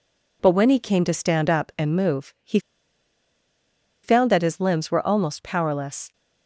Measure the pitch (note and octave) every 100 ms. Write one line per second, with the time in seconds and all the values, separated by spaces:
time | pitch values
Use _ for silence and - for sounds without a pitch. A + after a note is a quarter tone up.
0 | _ _ _ _ G3 F3+ A#3 C4+ - F#3+
1 | F3 E3 - D#3+ D#3 D#3+ - - D3+ E3+
2 | F#3+ C3+ - _ _ G#3 - _ _ _
3 | _ _ _ _ _ _ _ _ _ _
4 | - A#3 B3+ F#3 E3 - F#3+ E3 - E3+
5 | - G#3 E3 - - F3 D#3+ C#3+ C#3 -
6 | - _ _ _